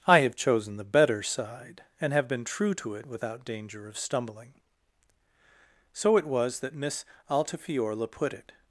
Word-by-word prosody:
"I 175 -3 +12
have 125 -3 +1
chosen 105 -3 +1
the 105 - -9
better 115 0 +5
side, - - -6 0.2
and 150 - 0
have 145 -3 +3
been 125 -2 -3
true 205 - 0
to 115 - -7
it 105 - -11
without 120 -1 -8
danger 105 -2 -9
of 105 - -9
stumbling." 120 +1 -4 1.4
So 215 +1 +5
it 190 - +2
was 125 -3 0
that 130 +2 -6
Miss 145 -1 -4 0.2
Altifiorla 140 -7 -1
put - - -3
it. - - -15
125 Hz, 165 wpm, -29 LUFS, 110-145 Hz, 1.4 s, I